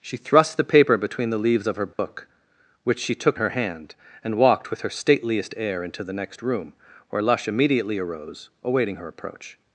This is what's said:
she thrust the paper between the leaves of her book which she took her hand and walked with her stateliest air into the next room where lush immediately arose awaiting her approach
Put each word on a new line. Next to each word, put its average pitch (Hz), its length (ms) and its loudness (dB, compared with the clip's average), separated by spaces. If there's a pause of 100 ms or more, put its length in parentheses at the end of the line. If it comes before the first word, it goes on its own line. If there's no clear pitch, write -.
she - 160 -8
thrust - 400 4
the 151 60 0
paper 139 340 6
between 104 320 -4
the 113 80 -2
leaves 110 300 2
of 101 80 -2
her 101 100 -4
book - 420 -8 (560)
which 123 160 0
she - 140 -4
took - 260 0
her 107 160 -2
hand 95 440 -6 (300)
and 110 120 -4
walked 120 360 4
with - 100 -6
her 101 80 -6
stateliest 117 640 0
air 98 280 -4
into 90 200 -10
the 92 100 -8
next 95 280 -8
room 110 320 -4 (360)
where 104 120 -2
lush 113 260 0
immediately 110 520 0
arose 80 500 -8 (140)
awaiting 123 320 0
her 80 120 -12
approach - 500 -14 (160)